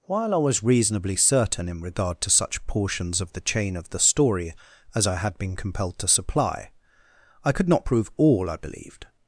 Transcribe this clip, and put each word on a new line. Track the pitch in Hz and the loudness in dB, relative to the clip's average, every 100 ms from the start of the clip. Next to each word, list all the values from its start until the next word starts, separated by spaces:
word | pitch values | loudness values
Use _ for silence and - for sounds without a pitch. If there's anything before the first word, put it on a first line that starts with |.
While | - 202 226 | -4 -4 0
I | 180 | 0
was | 147 - | 2 2
reasonably | 110 123 107 104 98 | 4 4 4 0 -2
certain | 95 - 135 110 - 87 | 2 4 4 2 -2 -6
in | 85 | -6
regard | 87 - 90 87 | -6 -4 -4 -4
to | - | 0
such | - - - | 2 0 -6
portions | - 110 98 - 90 87 | -4 -2 -2 -4 -4 -4
of | 90 | -6
the | - | -6
chain | - 113 101 90 | -4 -2 -4 -6
of | - | -8
the | 90 | 0
story | - - 139 95 82 - - - - | 2 4 2 2 -4 -12 -20 -20 -6
as | 117 | 0
I | 98 | 0
had | 90 104 - | 0 -4 -4
been | 95 | -8
compelled | 92 101 90 92 - | -6 -6 -4 -6 -4
to | - | 0
supply, | - 92 151 107 - - - _ _ _ _ _ _ | 0 2 0 0 -4 -12 -20 _ _ _ _ _ _
I | 143 | -2
could | 139 180 | 0 2
not | 170 | 2
prove | - 120 101 - | 4 0 0 2
all | 151 107 90 | 4 4 0
I | 80 | -6
believed. | 78 - - - - _ | -10 -12 -18 -20 -20 _